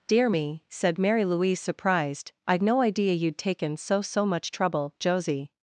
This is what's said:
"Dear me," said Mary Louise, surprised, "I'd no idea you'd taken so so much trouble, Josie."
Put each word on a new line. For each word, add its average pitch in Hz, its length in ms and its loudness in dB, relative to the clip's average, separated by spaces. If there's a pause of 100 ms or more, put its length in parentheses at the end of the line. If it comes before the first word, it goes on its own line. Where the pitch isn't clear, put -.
"Dear 233 240 4
me," 156 400 -2
said 175 280 -2
Mary 208 280 2
Louise, 180 340 2
surprised, 165 720 -2 (160)
"I'd 185 160 2
no 233 180 2
idea 202 320 2
you'd 165 240 0
taken 160 380 -2
so 196 260 -2
so 202 240 -2
much 180 280 -2
trouble, 160 480 -2
Josie." 170 540 -2 (160)